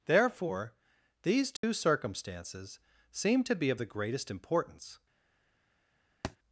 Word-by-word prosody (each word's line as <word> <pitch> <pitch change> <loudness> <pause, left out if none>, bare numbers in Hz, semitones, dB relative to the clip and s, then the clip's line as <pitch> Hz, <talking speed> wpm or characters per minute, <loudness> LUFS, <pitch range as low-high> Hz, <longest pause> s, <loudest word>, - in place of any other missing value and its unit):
Therefore 175 - +3 0.5
these 260 +10 +3
two 225 -3 -1
circumstances 95 - -2 0.3
seem 245 +6 +3
to 245 0 +1
be 140 -9 +1
of 125 - +1
the 120 - -4
greatest 110 +7 -4
importance. 95 -4 -3
135 Hz, 100 wpm, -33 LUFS, -, 0.5 s, Therefore